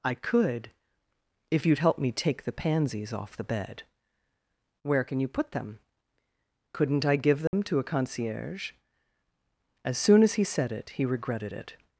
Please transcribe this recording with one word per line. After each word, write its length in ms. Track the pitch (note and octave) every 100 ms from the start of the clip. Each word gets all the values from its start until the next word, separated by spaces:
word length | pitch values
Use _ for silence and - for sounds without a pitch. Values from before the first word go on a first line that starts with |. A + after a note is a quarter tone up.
"I 120 | B2+
could, 560 | B2 - A#3+ F#3 A#2+ - _ _ _ _ _ _ _ _
if 140 | D#3
you'd 140 | E3+ C#3+
help 200 | E3 -
me 120 | C3
take 320 | - E3 C3+
the 80 | -
pansies 640 | - D#3+ D#3 C#3+ G#2+ G#2
off 240 | A2 G2+ -
the 80 |
bed." 380 | G#2 A2+ F#2 - - _ _ _ _ _ _ _ _ _
"Where 220 | C#3+ C#3
can 160 | B2 C3+
you 80 | C3+
put 240 | - D#4
them?" 280 | C3 G#2+ G#2+ _ _ _ _ _ _ _ _ _
"Couldn't 320 | - C#3+ C#3+
I 120 | D3 C#3+
give 260 | C#3 D3
them 200 | D#3+ G3
to 140 | G3+ C#3+
a 60 |
concierge?" 880 | - C#3+ C3 - A#2 A2 B2 F#3+ - _ _ _ _ _ _ _ _ _ _ _
As 140 | - B2+
soon 240 | - G#3
as 120 | A3
he 100 | -
said 300 | G3 - B2
it 180 | A2 -
he 140 | -
regretted 500 | C3 B2 B2 A2+ G#2+
it. 240 | G2+ - - _